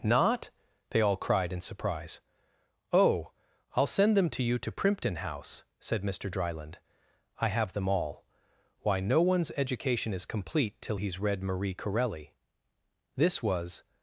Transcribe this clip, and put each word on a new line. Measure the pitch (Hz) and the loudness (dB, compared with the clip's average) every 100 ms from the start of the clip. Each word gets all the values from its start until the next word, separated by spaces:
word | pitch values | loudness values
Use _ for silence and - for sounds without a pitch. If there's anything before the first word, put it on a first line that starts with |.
"Not?" | 110 123 180 240 - _ _ _ _ | 4 4 4 0 -4 _ _ _ _
they | 117 | 2
all | 104 | 2
cried | 98 - 104 90 | 0 2 0 2
in | 90 | -2
surprise. | - 104 104 80 80 - _ _ _ _ _ _ _ | -4 -4 -4 -4 -6 -8 _ _ _ _ _ _ _
"Oh, | 180 185 92 80 _ _ _ _ | 4 4 2 -4 _ _ _ _
I'll | - 139 | 0 2
send | - 208 202 | 4 4 4
them | 175 | 2
to | - | 0
you | 120 120 | 0 0
to | - | -2
Primpton | - 196 202 117 82 | 0 0 0 -2 -2
House," | 85 73 - - - _ | -6 -6 -2 -4 -4 _
said | - 107 | -4 -2
Mister | 98 95 101 | -2 -2 -4
Dryland. | 92 87 82 78 82 _ _ _ _ _ - | -2 -2 -4 -10 -14 _ _ _ _ _ -4
"I | 110 | -2
have | 110 107 | 0 -2
them | 101 95 | -2 0
all. | 95 76 - _ _ _ _ _ _ | 0 -2 -8 _ _ _ _ _ _
Why, | 107 95 | -2 0
no | 95 139 | 2 2
one's | 180 185 160 | 4 2 0
education | - 135 123 131 120 113 | 0 -2 -2 -2 -2 -2
is | 95 | -2
complete | - 107 - 160 110 _ | -2 -2 -2 -2 -2 _
till | - | -6
he's | 101 98 87 | -2 -2 -2
read | 101 98 | -2 -2
Marie | 95 92 98 | -2 -2 -2
Corelli." | 92 107 104 123 80 71 _ _ _ _ _ _ _ _ - | -4 -2 0 -2 -4 -12 _ _ _ _ _ _ _ _ 0
This | 170 - | 2 2
was | 110 90 87 - _ _ | 0 -2 -2 -4 _ _